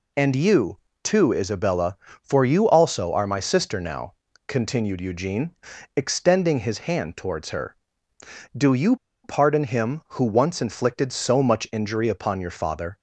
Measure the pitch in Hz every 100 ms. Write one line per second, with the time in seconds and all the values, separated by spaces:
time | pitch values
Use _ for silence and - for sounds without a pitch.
0 | _ - 139 131 185 185 90 - _ _
1 | - 214 151 87 98 98 98 90 87 -
2 | - - _ 139 127 165 226 160 160 -
3 | 87 80 101 98 - 185 - 98 85 67
4 | 60 _ _ _ - 135 113 123 107 92
5 | 92 87 95 101 165 _ - - - -
6 | 135 - 180 185 170 139 107 104 - 170
7 | 80 - 92 80 - 76 62 _ _ _
8 | _ _ - - - 120 139 127 185 254
9 | _ _ - - 147 147 143 131 117 156
10 | _ - 120 107 151 - 117 - 123 -
11 | 135 - - 123 131 110 - 110 107 110
12 | 113 101 107 95 87 - 85 78 85 -